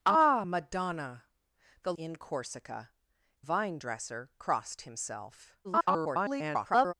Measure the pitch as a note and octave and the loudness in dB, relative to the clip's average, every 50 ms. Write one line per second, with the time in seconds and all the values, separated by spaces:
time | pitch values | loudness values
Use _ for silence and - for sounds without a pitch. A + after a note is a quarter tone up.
0 | _ - D4+ D#4+ D#4 D4+ C4+ A#3 G3 F3+ F3+ F3 D3+ _ - F#3 F#3 F3+ E3+ D#3+ | _ 6 6 8 8 8 6 4 2 0 -2 -2 -2 _ -4 -2 -2 -2 -2 -4
1 | C#3+ C3 B2 A#2+ _ _ _ _ _ _ _ _ _ - _ _ - F#3 F3 E3+ | -6 -8 -10 -14 _ _ _ _ _ _ _ _ _ -20 _ _ -4 -4 -4 -2
2 | D#3+ D#3+ E3 - - - D#3 C3+ A#2+ - - A#2+ _ - A#2 A2 A#2 - _ _ | -6 -8 -8 -10 -8 -4 -4 -4 -4 -6 -10 -12 _ -10 -10 -10 -10 -12 _ _
3 | _ _ _ _ _ _ _ _ - C#3+ E3 F#3+ G#3+ G3 E3+ C#3+ - B2 A2+ A2 | _ _ _ _ _ _ _ _ -4 -2 0 0 0 -2 -4 -6 -6 -6 -6 -6
4 | - - A#2+ A#2 B2 - _ _ - - B2+ A2+ - - - - - C3+ A2+ - | -8 -10 -10 -10 -10 -14 _ _ 0 0 0 0 0 -6 -14 -14 -14 -14 -10 -10
5 | - - A2 G#2 G2+ G2+ - - - - _ _ _ G3 F3+ A3 - - F#3+ E3 | -8 -8 -8 -8 -10 -12 -16 -20 -20 -20 _ _ _ 0 0 2 4 4 2 2
6 | D#3+ D3+ C3+ E3+ G3 B3+ C#4 C#4 D#3 D3+ D3 A#2 G2 - F3+ A#3+ C4+ F3+ F3 | 2 0 0 0 0 0 -2 -4 -4 -2 -2 -2 0 4 4 4 4 4 2